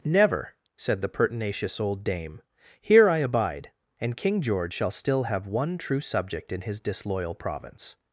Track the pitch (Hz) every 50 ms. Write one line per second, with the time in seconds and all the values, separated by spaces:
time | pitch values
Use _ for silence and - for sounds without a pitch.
0 | _ 147 165 190 214 185 110 73 - - _ _ _ _ _ - - - 110 98
1 | - - - - 120 - 120 117 110 104 98 - - 95 - - 110 101 101 98
2 | 101 104 92 87 82 80 78 - _ _ _ _ _ - - _ _ - 208 226
3 | 220 196 165 160 143 127 123 117 107 87 76 71 71 - _ _ _ _ _ _
4 | - 120 120 - - 190 208 202 147 117 104 92 87 87 - - 110 95 104 -
5 | - 139 135 135 123 104 110 95 98 98 101 117 143 165 180 170 - - 135 139
6 | - - - 104 92 92 95 80 - - 95 92 - 107 104 104 _ 104 95 -
7 | - 104 95 95 87 85 85 _ - 95 76 65 62 58 - - - - - _
8 | _ _